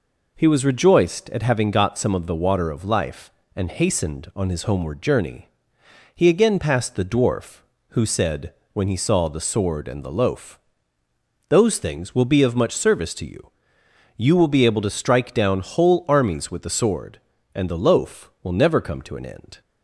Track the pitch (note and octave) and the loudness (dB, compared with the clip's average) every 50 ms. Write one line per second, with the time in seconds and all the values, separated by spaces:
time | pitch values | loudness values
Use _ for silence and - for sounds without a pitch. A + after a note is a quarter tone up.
0 | _ _ _ _ _ _ _ - D#3+ D#3+ D#3 C3+ C3 C#3 C3 A#2+ D#3+ F#3 F#3+ C#3+ | _ _ _ _ _ _ _ 2 2 2 2 4 2 0 0 4 4 6 6 6
1 | F#2 E2+ - - _ - - A2+ - B2 A#2 G#2 G#2+ G#2 G2 G#2+ G2+ - - - | 4 2 -2 -12 _ -8 -8 -4 0 0 0 2 0 2 2 2 2 2 -2 -4
2 | - A2 F#2+ F#2 E2 E2+ E2+ E2 F2 F#2 G2 F#2 E2+ D#2+ D2 C#2+ F#2 G2 A2+ G#2 | -2 -2 -2 -2 -2 -4 -4 -2 0 0 0 0 0 -4 -4 -6 -4 -2 -2 -2
3 | D#2 B1+ - - - - _ _ _ _ _ - F#2 F2 - - E3+ F#3+ - - | -2 -4 -10 -16 -20 -20 _ _ _ _ _ -8 -8 -6 -2 -2 -2 -2 0 -4
4 | - D#2+ D2 C2+ - - _ G2+ F#2+ F#2 F2 E2+ - - G2+ F#2 E2+ D#2 D2 D2 | -4 -6 -6 -10 -14 -14 _ -4 -4 -4 -4 -4 -2 -2 -2 -2 -2 -6 -8 -6
5 | - D3 D3 A#2+ F2+ C2 B1 B1+ - _ _ _ _ _ _ _ _ _ - - | -2 0 0 0 0 -2 -8 -14 -20 _ _ _ _ _ _ _ _ _ -20 -20
6 | _ _ _ - F3 F3 E3+ F3 A3 A3+ G#3 F3+ - D3+ C#3 B2 A#2 - - - | _ _ _ 2 2 2 4 4 2 2 2 0 0 0 0 0 0 -4 -6 -6
7 | F2+ F#2 - A#2+ B2+ F#2+ B1+ - - - - _ _ _ _ _ _ _ - B2 | -4 -2 0 2 2 2 0 -2 -8 -16 -20 _ _ _ _ _ _ _ -2 -2
8 | A2+ - - - G2 E2 D2+ C#2+ D2+ E2 _ _ _ _ _ G#2+ F#2+ G2 F#2+ F#2 | -2 0 0 -2 -2 -2 -2 -6 -10 -14 _ _ _ _ _ -4 -2 -2 -2 -4
9 | - - A2 F2+ E2+ D#2+ D2 D#2 - - - A#2 F#2+ F2 D#2 D2 - B1 C2 D2 | -2 0 0 2 0 -2 -4 -6 -8 -4 -2 -2 -2 -2 -4 -6 -8 -10 -12 -10
10 | C2 C2 D2 G#2 B2+ G#2 C2 - - - - _ _ _ _ _ _ _ _ _ | -10 -8 -4 -2 -2 -2 -2 -6 -14 -20 -20 _ _ _ _ _ _ _ _ _
11 | _ _ _ _ _ _ _ _ _ _ D3 F3+ A#3 A3+ - - - E2+ C#2+ D2+ | _ _ _ _ _ _ _ _ _ _ 4 4 4 4 0 -2 -6 -6 -6 -8
12 | F2+ - _ B2+ B2 B2 D3+ C#3+ C3+ A#2+ A#2 B2 A#2 A2+ - - - A3 G#3 C#3+ | -10 -4 _ 0 2 2 4 4 4 2 2 0 -2 -2 -2 -2 0 0 0 0
13 | E2 - - - E2+ B1 - - - _ _ _ _ _ _ _ _ _ _ _ | -2 -8 -8 -12 -12 -14 -14 -18 -20 _ _ _ _ _ _ _ _ _ _ _
14 | _ _ _ - G#2+ C3+ F3 F3+ E3+ D3 C#3+ C3+ B2 A#2 G#2+ G#2+ G2+ G2+ - - | _ _ _ 0 2 4 4 4 4 4 4 4 4 4 2 2 -2 -2 -6 -4
15 | - - B2 B2+ A#2+ - - B2 G#2 G2 F#2+ F#2+ F2+ - - - E3+ F3 F3+ E3+ | 0 2 2 2 0 -2 -2 0 0 2 0 -2 -4 -4 0 2 4 4 2 2
16 | F3 - C#3+ C#3+ C3 G2+ E2 C#2+ - - F#2 E2 - - - - B2 G#2+ F2+ C2+ | 0 0 2 2 2 0 -2 -4 -8 -8 -10 -10 -8 -6 -4 -2 -2 -2 -2 -4
17 | A1 G1+ - _ _ _ _ _ _ _ _ G2 F#2 F2 F2 E2 G2+ D#3 F#3 E2+ | -8 -14 -20 _ _ _ _ _ _ _ _ -6 -4 -4 -4 0 2 2 2 2
18 | C#2 - - - - _ _ _ _ F#2 F2+ F#2+ C3+ E3+ D#3+ B2 - - D#2+ C2 | 0 -4 -12 -20 -20 _ _ _ _ -4 0 2 2 2 2 0 -2 -4 -10 -10
19 | C2 - - C2+ B1+ B1 G1+ G1+ - - - - _ _ _ _ | -10 -12 -12 -12 -12 -14 -16 -18 -20 -20 -20 -20 _ _ _ _